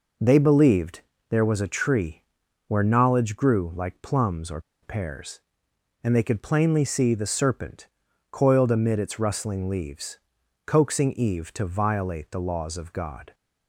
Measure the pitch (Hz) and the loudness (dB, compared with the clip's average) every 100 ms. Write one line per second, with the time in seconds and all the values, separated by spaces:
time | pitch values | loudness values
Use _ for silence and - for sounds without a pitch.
0 | _ _ 113 147 143 147 151 95 82 - | _ _ 4 6 6 6 6 4 -2 -12
1 | _ _ _ 113 110 101 98 - - 127 | _ _ _ 0 0 0 -4 -4 -2 0
2 | 82 - _ _ _ _ _ 104 104 117 | -2 -10 _ _ _ _ _ 0 2 4
3 | 127 127 110 104 139 107 85 87 90 _ | 4 2 0 0 2 2 0 -6 -8 _
4 | - 143 110 85 80 76 - _ - 110 | -4 0 0 -2 -8 -10 -12 _ -10 -8
5 | 85 67 - - _ _ _ _ _ _ | -6 -10 -16 -20 _ _ _ _ _ _
6 | 120 120 113 110 - 151 165 156 139 - | 0 0 0 -4 0 0 2 2 0 0
7 | 123 110 104 - 139 - 67 - - _ | 0 0 -2 0 0 -2 -10 -14 -20 _
8 | _ _ _ - 135 131 127 113 113 107 | _ _ _ 2 4 4 4 2 2 0
9 | 98 - 107 98 110 98 92 98 76 69 | -4 -4 -4 -4 -6 -6 -4 -4 -6 -12
10 | - - _ _ _ _ - 156 147 - | -16 -16 _ _ _ _ 0 2 2 0
11 | 135 - 117 87 80 - 95 95 104 104 | -2 0 -2 -2 -6 -6 -4 -2 0 0
12 | 92 82 78 95 90 85 80 85 85 95 | -4 -6 -8 -6 -4 -4 -6 -10 -10 -8
13 | 80 64 - _ _ _ | -10 -12 -20 _ _ _